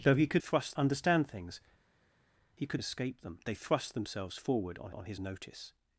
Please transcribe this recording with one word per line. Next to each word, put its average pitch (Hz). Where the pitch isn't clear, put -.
Though 139
he 147
could 165
thrust -
understand 143
things, 90
he 143
could -
escape -
them; 85
they 110
thrust -
themselves 98
forward 101
on -
on 98
his 98
notice. -